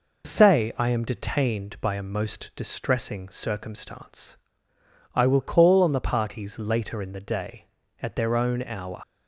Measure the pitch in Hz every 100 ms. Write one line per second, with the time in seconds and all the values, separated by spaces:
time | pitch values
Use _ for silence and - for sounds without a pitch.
0 | _ _ - - 214 143 110 - 120 120
1 | 117 110 - - 131 107 101 - 107 101
2 | 98 104 107 - - - - - - 123
3 | - 101 92 - 123 104 117 104 - 117
4 | - - - - _ _ _ _ _ _
5 | _ - 131 135 - - 170 190 175 135
6 | - 120 107 - 101 - 107 117 110 110
7 | 95 98 98 104 92 - _ _ _ _
8 | 117 - 113 120 123 123 123 104 92 -
9 | - _